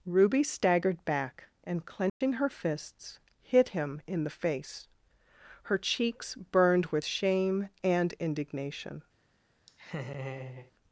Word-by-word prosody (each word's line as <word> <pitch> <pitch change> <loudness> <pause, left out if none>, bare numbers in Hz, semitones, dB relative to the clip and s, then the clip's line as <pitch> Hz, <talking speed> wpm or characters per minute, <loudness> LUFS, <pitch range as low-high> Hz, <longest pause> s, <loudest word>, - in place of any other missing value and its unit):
Ruby 195 +10 +5
staggered 185 - +2
back, 140 -4 -2 0.2
and 170 -2 -5
clenching 210 +8 -1
her 280 +2 0
fists, 155 - -6 0.2
hit 255 0 +5
him 150 -5 -5
in 170 -4 -2
the 150 - -3
face. 155 -3 -5 0.8
Her 195 - +1
cheeks 235 +5 -1
burned 180 -2 +4
with 155 -1 -1
shame 190 +2 +1
and 175 -2 +2
indignation. 145 - -6
180 Hz, 105 wpm, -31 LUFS, 155-195 Hz, 0.8 s, Ruby